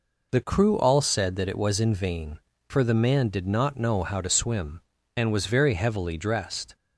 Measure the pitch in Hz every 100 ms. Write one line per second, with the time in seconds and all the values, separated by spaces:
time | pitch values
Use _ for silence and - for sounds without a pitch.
0 | _ _ _ 127 - - 208 208 127 143
1 | 143 - 92 92 95 90 104 101 113 98
2 | 92 85 78 78 _ _ _ 143 120 113
3 | 120 139 117 98 92 107 143 127 117 104
4 | 85 98 90 - 120 113 76 82 _ _
5 | _ - 113 107 90 123 147 92 117 104
6 | 87 82 101 113 - - - - _